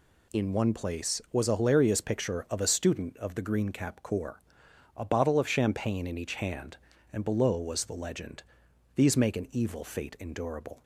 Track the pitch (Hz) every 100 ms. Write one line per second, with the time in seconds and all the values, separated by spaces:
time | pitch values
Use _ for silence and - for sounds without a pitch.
0 | _ _ _ 110 98 98 113 110 95 82
1 | - - - 123 113 107 120 147 123 98
2 | - 107 - 87 - 104 98 - 185 147
3 | 87 - 101 95 101 107 101 - 87 -
4 | - 101 76 - _ _ - - - -
5 | 113 117 135 147 127 - 117 - 113 95
6 | 90 85 85 - 95 73 69 - _ -
7 | _ 110 107 107 127 85 82 80 - 87
8 | 85 82 - - - _ _ _ _ -
9 | 139 127 113 98 90 120 113 85 - -
10 | 71 - 87 78 85 76 76 -